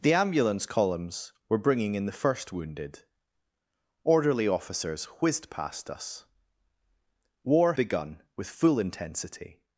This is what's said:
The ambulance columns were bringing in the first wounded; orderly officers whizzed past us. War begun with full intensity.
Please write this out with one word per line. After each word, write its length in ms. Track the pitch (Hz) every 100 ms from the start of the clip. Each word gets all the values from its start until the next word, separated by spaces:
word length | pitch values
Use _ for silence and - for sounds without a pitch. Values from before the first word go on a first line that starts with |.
The 120 | 143
ambulance 520 | 170 202 160 113 101
columns 640 | - - 98 87 87 - - _ _
were 120 | 110
bringing 340 | 139 127 107
in 140 | 101 101
the 40 |
first 400 | - 143 131 -
wounded; 520 | 90 80 78 71 - _ _ _ _ _ _ _ _ _ _
orderly 440 | - 165 147 127 107
officers 580 | 90 - 95 85 78
whizzed 460 | - - 165 - -
past 400 | - 73 - -
us. 340 | - - - _ _ _ _ _ _ _ _ _ _ _ _
War 300 | 127 156 170 131
begun 460 | 113 90 76 80 _ -
with 100 | 98
full 320 | - 165 131
intensity. 840 | 95 - 82 78 - - - - _